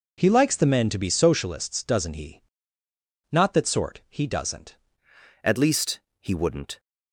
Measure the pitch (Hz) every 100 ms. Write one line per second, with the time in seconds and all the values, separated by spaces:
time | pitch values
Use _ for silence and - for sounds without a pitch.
0 | _ _ 185 233 277 - 147 131 110 98
1 | 92 - 165 156 92 73 - - - 113
2 | 87 76 71 - _ _ _ _ _ _
3 | _ _ _ 156 196 165 - - 80 -
4 | _ - 143 90 67 - - _ _ _
5 | _ - - _ - 110 151 147 - -
6 | _ _ - 87 82 69 69 - _ _
7 | _